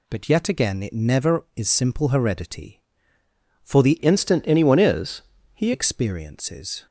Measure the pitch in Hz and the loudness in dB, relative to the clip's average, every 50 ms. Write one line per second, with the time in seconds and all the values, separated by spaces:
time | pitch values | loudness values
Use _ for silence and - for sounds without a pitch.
0 | _ _ - 107 - - 147 165 - - 185 - 123 101 98 95 98 104 - 113 | _ _ -10 -10 0 0 0 0 2 -2 -2 -2 -2 -2 -2 -6 -8 -6 -4 -2
1 | 113 117 127 135 131 160 170 160 _ _ _ - 110 - - - 127 127 - - | 0 0 0 2 2 0 -2 -2 _ _ _ -4 0 0 0 2 0 -2 -2 -2
2 | 151 135 131 139 120 110 90 - - - - - 73 71 - _ _ _ _ _ | -2 0 2 2 0 0 -2 -4 -8 -12 -12 -14 -14 -18 -20 _ _ _ _ _
3 | _ _ _ _ _ _ _ _ _ _ _ _ _ - - 139 123 135 160 - | _ _ _ _ _ _ _ _ _ _ _ _ _ 2 2 4 4 4 2 2
4 | - 151 190 196 - - 190 151 - - 156 165 160 139 131 165 214 180 80 80 | 2 2 2 2 2 0 0 0 2 2 2 4 4 4 4 4 4 2 2 -2
5 | 92 - - - _ _ _ _ _ _ _ _ 214 226 247 - - - - - | -4 -8 -10 -16 _ _ _ _ _ _ _ _ -4 -4 -2 0 -2 -2 -2 -2
6 | 123 107 92 85 78 76 - - - - 82 67 - - - - _ _ | -4 -4 -4 -6 -10 -14 -14 -12 -12 -12 -10 -10 -10 -10 -12 -12 _ _